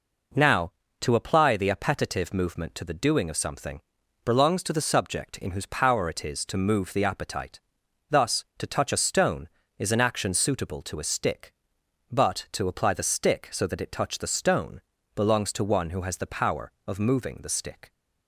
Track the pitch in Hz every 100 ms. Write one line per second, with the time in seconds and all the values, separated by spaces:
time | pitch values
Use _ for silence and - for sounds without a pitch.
0 | _ _ _ 139 147 101 85 _ _ _
1 | - 117 - 160 147 104 95 98 - 143
2 | 131 - 87 98 87 - 82 - 85 82
3 | 143 156 85 78 82 71 - 73 _ _
4 | _ _ - 120 147 180 - 156 - 139
5 | 104 82 - - - 92 - - 131 120
6 | 85 - 78 69 - 98 95 107 92 101
7 | 98 92 - 73 65 - _ _ _ _
8 | _ 147 117 - - _ - - - 104
9 | - - 160 73 76 _ _ _ 98 113
10 | 123 - 98 90 - 131 - 73 - 78
11 | 76 - - - - _ _ _ _ _
12 | _ 120 107 - - - 95 - 107 90
13 | 85 - 190 104 - - 92 90 90 -
14 | 104 - - - - 170 78 - _ _
15 | _ - 107 107 101 - 101 101 85 92
16 | 92 - - - 110 76 58 _ - 101
17 | 107 131 78 - - - - - - _
18 | _ _